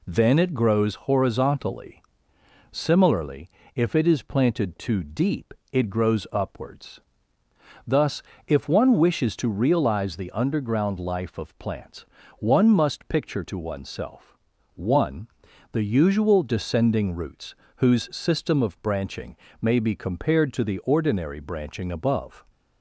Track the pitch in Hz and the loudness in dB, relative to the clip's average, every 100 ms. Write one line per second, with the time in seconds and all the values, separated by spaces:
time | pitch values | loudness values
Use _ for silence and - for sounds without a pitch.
0 | - 87 113 147 180 131 117 107 104 - | -2 2 4 4 2 0 2 4 0 -2
1 | - 135 131 113 135 143 104 117 98 - | -2 2 2 2 0 0 -4 -8 -14 -20
2 | _ _ _ _ _ _ _ - - 175 | _ _ _ _ _ _ _ -8 2 4
3 | 185 98 73 69 90 _ - - 117 156 | 4 2 -4 -10 -16 _ -12 -4 0 2
4 | 160 156 - 135 123 117 95 - - 104 | 2 0 0 2 2 2 -4 -4 -2 -2
5 | 76 76 196 - - - _ 131 110 107 | -2 -2 -2 -2 -8 -20 _ -2 -2 0
6 | 110 110 - 104 98 - 69 - - - | 2 0 -2 -4 -4 -8 -14 -14 -20 -20
7 | _ _ _ _ _ _ - - - 135 | _ _ _ _ _ _ -20 -18 0 2
8 | 147 - _ - - 147 - 175 262 202 | 2 -2 _ -20 0 0 4 4 4 4
9 | 170 - 117 - 120 101 131 175 131 104 | 2 2 -2 0 -4 0 2 2 2 0
10 | 98 85 90 101 131 151 123 110 104 92 | -2 -6 -6 -2 -2 -2 -2 -2 -2 -2
11 | 90 90 90 - 78 _ 107 85 - - | -4 -4 -6 -10 -12 _ -10 -8 -12 -20
12 | - _ - _ 107 143 220 196 151 - | -20 _ -20 _ 2 4 6 4 2 -2
13 | - 156 - 101 85 92 82 71 - - | -4 -4 -4 -8 -6 -8 -6 -10 -10 -8
14 | 80 - _ _ _ _ _ - 92 139 | -8 -10 _ _ _ _ _ -8 0 2
15 | 85 69 110 _ _ _ _ 113 104 120 | 0 -6 -14 _ _ _ _ -4 0 4
16 | 180 202 214 202 131 113 - 120 117 110 | 4 4 4 2 2 -4 0 2 2 2
17 | 101 87 78 - - - _ _ 123 120 | -2 -4 -8 -10 -20 -20 _ _ 2 2
18 | - - - 160 - 151 110 - 107 98 | -2 -6 -2 -2 0 0 0 -4 -4 -4
19 | 98 - 67 - - - 113 123 113 101 | -4 -8 -14 -18 -20 -4 0 0 0 -2
20 | - 87 - 160 147 - 107 95 - 156 | -6 -4 0 0 0 -2 -4 -4 -2 0
21 | 156 101 78 73 73 80 73 - 90 85 | 0 -2 -4 -8 -8 -8 -8 -8 -8 -4
22 | 127 123 65 - _ _ _ _ | -4 -4 -6 -20 _ _ _ _